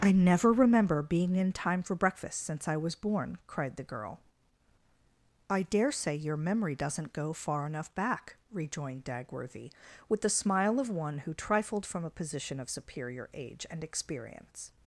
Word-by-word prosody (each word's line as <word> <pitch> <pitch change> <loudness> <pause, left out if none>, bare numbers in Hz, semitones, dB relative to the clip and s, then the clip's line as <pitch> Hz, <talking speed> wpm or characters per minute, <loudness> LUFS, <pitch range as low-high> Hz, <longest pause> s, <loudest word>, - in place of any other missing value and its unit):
'I 200 -1 +8
never 180 +4 +8
remember 230 - +7
being 175 +4 +2
in 190 0 +3
time 180 0 0
for 195 - -3
breakfast 185 +1 0
since 155 -2 -5
I 155 - +1
was 160 +1 -2
born,' 210 +1 -2
cried - - -4
the - - -9
girl. - - -9 1.3
'I 195 -1 +2
dare 210 - +3
say 155 - -1
your 150 0 -3
memory 185 +1 0
doesn't 145 +3 -4
go 155 +1 -3
far 150 -2 -2
enough 155 +1 -7
back,' 190 - -2
rejoined 150 - -6
Dagworthy, 125 -2 -9 0.4
with 215 -1 +2
the 215 - +3
smile 205 +3 +4
of 270 -4 -1
one 155 -7 -3
who 160 +3 -7
trifled 210 +2 0
from 180 -2 -5
a 165 - -5
position 145 -4 -6
of 130 -1 -7
superior 125 -3 -7
age 135 -6 -10
and 165 -2 -9
experience. 155 - -7
170 Hz, 170 wpm, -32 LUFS, 150-195 Hz, 1.3 s, I